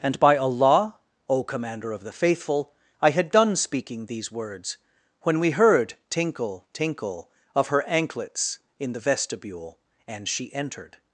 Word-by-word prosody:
And 135 -1 -1
by 145 0 +9
Allah, 135 - +4 0.3
O 130 -1 +2
Commander 115 -2 -6
of 105 -3 -8
the - - -10
Faithful, 155 -4 0 0.3
I 155 - +8
had 170 +2 0
done 220 -2 +6
speaking 125 -7 -2
these 110 -2 -7
words, 105 -5 -7 0.4
when 165 -1 +2
we 170 0 +3
heard 220 +6 +5
tinkle 150 - -3
tinkle 155 -1 -5 0.2
of 135 -1 +2
her 140 0 +2
anklets 405 - -1 0.2
in 135 -3 -5
the 120 - -8
vestibule 95 -10 -3 0.3
and 105 -3 -9
she 125 +7 -3
entered. 140 -1 -8
140 Hz, 150 wpm, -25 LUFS, 115-165 Hz, 0.4 s, by